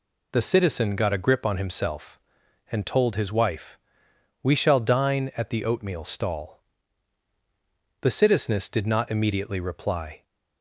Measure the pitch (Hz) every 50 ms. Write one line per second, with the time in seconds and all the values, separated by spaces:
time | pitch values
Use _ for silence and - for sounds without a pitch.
0 | _ _ _ _ _ _ - 127 110 - - 185 180 165 - - 117 101 101 98
1 | 110 104 101 95 90 127 131 - - 107 101 95 98 92 - - 101 82 76 73
2 | - - - _ _ _ _ _ _ _ _ _ _ _ - 107 98 - - 131
3 | 127 120 104 110 104 92 107 113 113 98 82 80 - - - _ _ _ _ _
4 | _ _ _ _ _ _ _ _ - 131 147 139 - 160 143 131 113 120 123 131
5 | 139 139 139 135 135 135 - - 113 _ 120 113 - 113 120 - - 101 90 82
6 | 78 - - - 113 92 82 76 76 - - _ _ _ _ _ _ _ _ _
7 | _ _ _ _ _ _ _ _ _ _ _ _ _ _ _ _ _ _ _ _
8 | - 131 - - 214 208 208 147 - - 110 98 - - - 113 98 110 110 110
9 | 113 - 110 107 110 107 95 98 95 - 98 92 87 90 85 - - 104 92 85
10 | 80 78 - - _ _ _ _ _ _ _ _